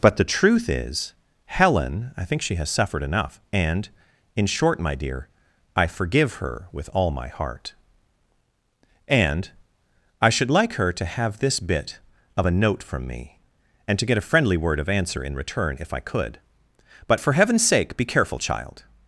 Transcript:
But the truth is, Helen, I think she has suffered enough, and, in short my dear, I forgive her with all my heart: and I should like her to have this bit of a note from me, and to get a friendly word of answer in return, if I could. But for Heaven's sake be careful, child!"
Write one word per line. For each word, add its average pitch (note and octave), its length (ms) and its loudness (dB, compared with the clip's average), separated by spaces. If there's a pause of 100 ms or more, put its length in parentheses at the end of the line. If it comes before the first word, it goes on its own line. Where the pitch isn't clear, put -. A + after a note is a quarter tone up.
But G#2+ 160 6
the G2+ 60 4
truth A3+ 440 2
is, B1 460 -6 (320)
Helen, A2 720 2
I F2+ 80 -4
think D3+ 160 -2
she - 140 -4
has D#2 140 -4
suffered F2+ 340 -2
enough, D2 360 -4 (140)
and, F2+ 340 0 (480)
in G#2 120 2
short D#3+ 320 0
my D#2 160 -2
dear, C2 340 -8 (460)
I F2+ 100 4
forgive G2+ 500 0
her A#1+ 380 -8
with - 180 -8
all F#2 200 2
my B1+ 160 -6
heart: - 460 -10 (1300)
and F2 440 2 (720)
I A2+ 80 6
should A#2+ 200 0
like G#3 240 4
her F2+ 180 0
to F#2+ 140 -6
have G#2+ 320 -4
this C3+ 220 -2
bit - 400 -4 (360)
of F#2 120 2
a F2+ 60 4
note G2 300 2
from B1+ 260 -8
me, B1 320 -12 (500)
and G2+ 100 2
to A#2+ 60 -2
get A#2 120 2
a G2+ 120 -2
friendly C3+ 260 4
word D#2+ 240 0
of D2 80 -4
answer F#2 340 -2
in C#2 140 -8
return, C#2+ 460 -4
if - 120 -10
I C#2 60 -4
could. C#2 400 -6 (680)
But A2+ 100 6
for C#3+ 140 2
Heaven's A3 340 4
sake - 300 2
be B2 80 0
careful, - 340 0
child!" - 460 -6 (240)